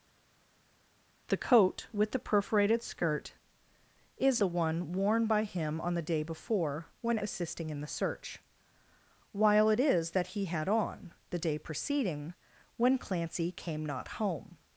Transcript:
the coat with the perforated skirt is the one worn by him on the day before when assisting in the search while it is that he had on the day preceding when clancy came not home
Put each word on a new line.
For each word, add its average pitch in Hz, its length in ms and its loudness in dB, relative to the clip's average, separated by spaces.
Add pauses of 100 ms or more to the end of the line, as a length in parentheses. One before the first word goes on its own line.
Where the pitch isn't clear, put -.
(1300)
the 196 100 4
coat - 520 4
with 208 200 0
the 254 80 -2
perforated 208 640 2
skirt - 500 -4 (840)
is 240 240 2
the 196 80 4
one 165 460 0
worn 214 340 2
by 214 160 2
him 160 380 -2
on 175 140 -2
the 170 140 -2
day 156 140 0
before 165 640 -2 (140)
when 226 220 0
assisting - 480 -6
in 147 100 -4
the 147 60 -6
search - 500 -4 (960)
while 208 380 4
it 214 100 4
is 202 320 2
that 180 240 -2
he 202 80 -2
had 160 240 -2
on 170 460 -2 (160)
the 175 100 -2
day 151 180 0
preceding 165 760 -4 (420)
when 254 220 2
clancy 170 560 -2
came 156 320 -6
not 139 240 -6 (100)
home 180 380 -4 (180)